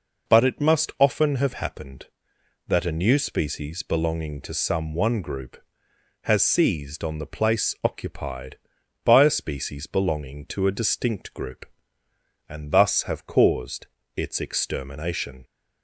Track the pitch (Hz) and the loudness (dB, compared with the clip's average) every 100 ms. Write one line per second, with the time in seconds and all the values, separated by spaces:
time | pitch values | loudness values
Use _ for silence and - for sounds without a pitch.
0 | _ _ _ 113 127 - 147 160 - - | _ _ _ 6 6 0 2 2 0 2
1 | 139 - 151 135 139 - 76 - 71 67 | 2 4 0 2 -2 -2 -8 -8 -12 -12
2 | - _ _ _ _ _ - 90 85 80 | -16 _ _ _ _ _ 0 0 2 0
3 | 98 143 - - 73 - 73 82 - 82 | 2 2 0 -2 -4 -4 -8 -8 -2 0
4 | 82 82 78 73 - 82 - 85 78 78 | 0 -2 -4 -6 -8 -6 -2 -2 -2 -2
5 | 107 117 78 67 65 - _ _ _ _ | 0 0 -4 -6 -8 -14 _ _ _ _
6 | _ _ - 107 - - 156 80 71 71 | _ _ 0 2 2 2 2 0 -6 -6
7 | 80 78 76 - 110 113 - - - - | -6 -4 -8 -2 0 0 -2 -2 -4 -2
8 | 87 - 71 65 65 - _ _ _ _ | -10 -8 -8 -8 -12 -16 _ _ _ _
9 | - 123 147 - - 71 - 71 - 95 | 6 8 8 2 -6 -6 -6 -10 -4 -2
10 | 95 76 69 71 73 - 98 98 117 - | 0 -2 -6 -10 -8 -2 -2 0 -4 -2
11 | 120 107 - - 65 64 - _ _ _ | -2 -4 -8 -8 -8 -8 -20 _ _ _
12 | _ _ _ _ _ 78 73 92 104 - | _ _ _ _ _ -10 2 4 4 2
13 | - 80 - - 104 69 64 - - _ | -4 -6 0 4 4 4 -6 -12 -16 _
14 | _ - 78 - 76 - - 71 67 71 | _ -6 -6 -4 -6 -6 -4 -6 -6 -6
15 | 82 85 - 65 64 _ _ _ | -4 -4 -8 -12 -20 _ _ _